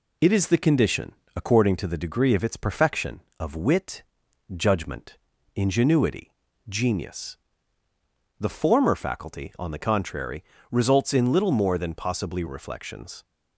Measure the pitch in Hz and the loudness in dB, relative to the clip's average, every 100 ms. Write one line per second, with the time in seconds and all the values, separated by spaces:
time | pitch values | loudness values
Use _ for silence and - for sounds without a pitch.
0 | _ _ 170 208 - 170 160 139 107 - | _ _ 4 4 2 2 4 4 4 2
1 | - _ _ - - 117 101 92 90 82 | -6 _ _ -8 4 6 6 2 -2 -4
2 | 82 113 135 98 113 - 107 - - - | -4 0 2 2 0 -4 -6 0 0 0
3 | - - _ _ 78 78 98 180 - - | -8 -10 _ _ -8 -2 0 0 -2 -18
4 | _ _ _ _ _ 90 104 95 76 60 | _ _ _ _ _ -2 2 2 -2 -12
5 | - - _ _ _ - 98 92 131 160 | -14 -20 _ _ _ -2 0 2 4 4
6 | 90 - - _ _ _ - 101 123 98 | 2 -4 -16 _ _ _ -10 -2 0 0
7 | 64 - - - _ _ _ _ _ _ | -4 -12 -16 -18 _ _ _ _ _ _
8 | _ _ _ _ 104 - 156 247 233 101 | _ _ _ _ -6 -2 2 4 4 0
9 | 71 - 78 - 69 - 87 76 - 107 | -4 -8 -10 -12 -12 -8 -8 -4 0 0
10 | 92 76 64 73 _ _ _ 120 117 135 | -2 -8 -8 -10 _ _ _ 0 4 2
11 | - 131 123 156 202 117 98 90 82 80 | 4 0 2 2 2 2 2 0 -4 -6
12 | 90 90 90 92 82 69 - 58 - 50 | -6 -4 -4 -4 -6 -8 -10 -12 -12 -14
13 | - - _ _ _ | -16 -18 _ _ _